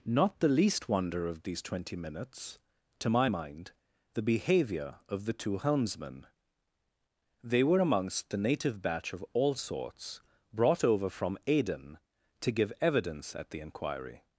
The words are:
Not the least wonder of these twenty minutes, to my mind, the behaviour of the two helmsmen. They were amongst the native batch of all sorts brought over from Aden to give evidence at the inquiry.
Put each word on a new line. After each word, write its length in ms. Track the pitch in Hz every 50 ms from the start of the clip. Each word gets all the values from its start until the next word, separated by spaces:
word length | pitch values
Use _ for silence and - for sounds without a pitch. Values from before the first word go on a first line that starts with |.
| _
Not 360 | 117 117 135 185 202 - _
the 80 | 170
least 420 | 151 135 143 196 214 - - - -
wonder 380 | 107 95 92 87 82 87 85
of 160 | 85 82 80 -
these 180 | 101 87 -
twenty 340 | - - - 90 85 - 101
minutes, 600 | 90 82 78 76 82 123 - - - - - - _ _ _ _ _ _ _ _
to 120 | _ -
my 200 | 120 113 123 131
mind, 460 | 127 101 85 76 71 71 80 92 - _ _ _ _ _ _ _ _
the 80 | _ 120
behaviour 760 | 107 113 117 107 - - 185 185 151 110 92 76 71 69 - - _ _
of 160 | 101 95 101
the 80 | 110
two 240 | 113 - - 107 98
helmsmen. 720 | 92 - 143 147 143 120 101 - 82 76 67 65 67 - _ _ _ _ _ _ _ _ _ _ _ _ _ _ _ _ _ _ _ _ _ _ _
They 200 | - 120 120 120
were 180 | 131 147 180 190
amongst 520 | 185 160 120 98 92 95 - - - _
the 60 | -
native 460 | 101 101 117 143 - - 147 110 98
batch 300 | 90 87 82 82 - -
of 120 | - 90 98 _
all 220 | _ 117 135 143 135
sorts 680 | 127 - - 85 67 62 60 - - - - - - _ _ _ _ _ _
brought 300 | - 110 117 135 170 -
over 260 | - 123 110 98 98 95
from 300 | - - 104 90 98 - _
Aden 520 | - 151 151 117 98 80 65 67 71 80 - _ _ _ _ _ _ _ _
to 100 | - 131
give 220 | 110 110 107 101 - _
evidence 560 | 156 170 147 123 90 87 78 73 - - -
at 140 | - 76 _
the 100 | - 78
inquiry. 640 | 78 78 _ - 85 73 71 67 65 62 60 - _ _ _